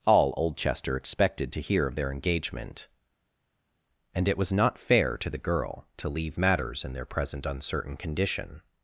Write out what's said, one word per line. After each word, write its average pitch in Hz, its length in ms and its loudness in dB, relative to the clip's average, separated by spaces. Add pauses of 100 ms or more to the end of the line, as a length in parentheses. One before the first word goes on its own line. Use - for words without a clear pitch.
All 82 300 6
Oldchester 73 600 0
expected 69 560 2
to 78 100 -4
hear 76 280 2
of 65 80 -4
their 67 160 -2
engagement, 69 760 -4 (1300)
and 90 140 2
it 98 100 0
was 95 140 2
not 104 260 2
fair 76 400 2
to - 120 -4
the 73 80 -6
girl 69 480 -4 (120)
to - 100 -4
leave 78 320 -4
matters 87 460 0
in 65 100 -6
their 65 120 -6
present 71 400 -4
uncertain 69 500 -4
condition. 80 680 -4 (220)